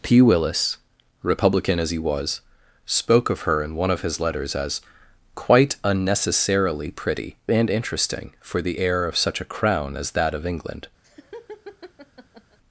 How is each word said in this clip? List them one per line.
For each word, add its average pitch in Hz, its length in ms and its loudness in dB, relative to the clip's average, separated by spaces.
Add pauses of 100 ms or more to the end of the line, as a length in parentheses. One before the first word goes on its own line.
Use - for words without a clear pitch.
P. 120 160 6
Willis, 87 580 4 (440)
republican 92 580 2
as 82 120 -2
he 82 80 -2
was, 71 420 -4 (440)
spoke - 440 2
of 92 120 -2
her 78 220 0
in 78 120 -6
one 90 160 0
of 87 100 0
his 78 180 -4
letters 76 360 -2
as 71 260 -4 (540)
"quite 135 480 4
unnecessarily 95 1040 0
pretty - 480 -6 (100)
and 113 220 2
interesting - 720 -4
for - 220 -6
the 87 180 -4
heir 90 280 0
of 80 100 -6
such - 240 -2
a - 80 -10
crown 76 480 -2
as 73 160 -8
that 80 240 0
of 78 100 -8
England." - 420 -8 (1800)